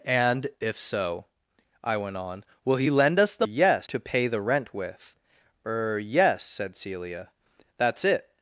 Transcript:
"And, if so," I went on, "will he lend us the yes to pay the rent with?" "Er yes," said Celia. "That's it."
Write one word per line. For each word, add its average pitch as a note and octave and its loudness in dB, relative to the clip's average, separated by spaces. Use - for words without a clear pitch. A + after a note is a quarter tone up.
"And, B2+ 2
if A2 -2
so," F2+ -2
I A2+ -2
went G2 -6
on, F#2 -8
"will C3 2
he C3+ 2
lend C#3+ 4
us G3+ 2
the - 0
yes C#3 2
to - -6
pay B2 -2
the A2+ -2
rent B2 -2
with?" F#2 -10
"Er A2+ -2
yes," A2+ 2
said F#2+ -8
Celia. F2+ -8
"That's A#2+ 0
it." - 0